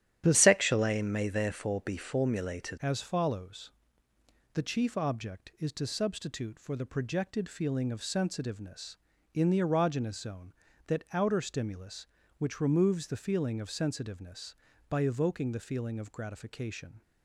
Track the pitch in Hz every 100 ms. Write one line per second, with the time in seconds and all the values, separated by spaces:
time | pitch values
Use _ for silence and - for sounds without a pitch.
0 | _ _ 165 151 196 196 - 113 110 107
1 | 104 104 104 104 104 - 107 101 - 95
2 | - 131 131 107 92 87 - 92 139 135
3 | - 175 165 104 92 - - _ _ _
4 | _ _ _ _ _ - 143 - 240 190
5 | 151 117 107 92 - _ 156 - 139 -
6 | 214 - 156 - 113 - - 135 127 139
7 | 123 170 190 220 185 - 151 135 123 113
8 | - 190 185 - 123 104 95 - - -
9 | _ _ _ 156 170 190 175 160 170 143
10 | 113 101 110 92 90 _ _ _ - 160
11 | - 175 208 202 - 139 110 92 95 -
12 | - _ _ _ 147 - 143 156 190 180
13 | - - - 190 131 110 107 - 156 -
14 | 110 92 90 85 - - _ _ _ 147
15 | 143 123 165 - 127 117 - 127 117 110
16 | 104 - 107 101 110 - 117 - 90 110
17 | _ _